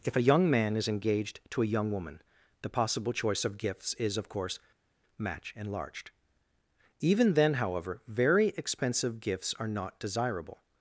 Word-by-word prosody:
If - - -3
a 125 - +5
young 150 +8 +6
man 110 -6 +3
is 110 0 0
engaged 105 0 -1
to 140 - 0
a - - +4
young 105 -1 0
woman 90 -7 -7 0.4
the - - -6
possible 115 0 0
choice 110 -4 0
of 100 - -3
gifts 105 -3 -3
is, 110 -3 -1
of 105 - -5
course, 95 -2 -4 0.6
match - - -6
enlarged. 100 -1 -8 0.9
Even 200 +5 +5
then, 150 0 +6
however, 90 - -3
very 150 - +4
expensive 125 -6 -1
gifts 95 -4 -2
are 110 - -4
not 100 -3 -5
desirable. 110 -4 -4
110 Hz, 160 wpm, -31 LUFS, 100-125 Hz, 0.9 s, young